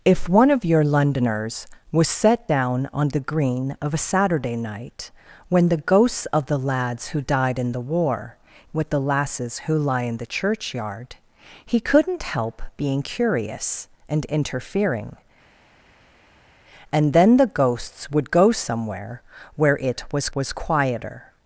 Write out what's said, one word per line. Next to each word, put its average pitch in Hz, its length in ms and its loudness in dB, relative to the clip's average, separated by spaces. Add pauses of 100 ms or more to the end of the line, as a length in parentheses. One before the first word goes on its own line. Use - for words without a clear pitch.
If 185 240 4
one 214 220 6
of 269 160 2
your 160 180 4
Londoners 131 840 0 (240)
was 160 160 2
set - 420 0
down 131 460 0
on 147 160 0
the 143 100 -2
green 135 640 -2
of 147 120 -4
a 160 120 -4
Saturday 165 500 0
night 113 560 -8 (380)
when 175 180 4
the 160 160 0
ghosts 214 440 2
of 147 200 -2
the 147 120 0
lads 127 500 -4
who 151 120 -2
died 131 380 0
in 123 140 -2
the 123 80 -6
war 127 560 -2 (360)
with 156 180 -4
the 147 100 2
lasses 139 680 -2
who 156 100 2
lie 135 260 0
in 117 160 -4
the 120 80 -8
churchyard, 123 920 -6 (500)
he 233 140 0
couldn't 311 420 2
help 117 400 -6 (140)
being 139 260 -2
curious 131 840 -4 (200)
and 151 180 -2
interfering, 135 920 -2 (1700)
and 151 220 2
then 196 240 8
the 262 100 6
ghosts - 640 -2
would 147 180 0
go 190 220 6
somewhere 110 720 -6 (320)
where 147 220 4
it 127 340 -4
was 143 220 -4
was 139 180 -4
quieter. 135 800 -4 (140)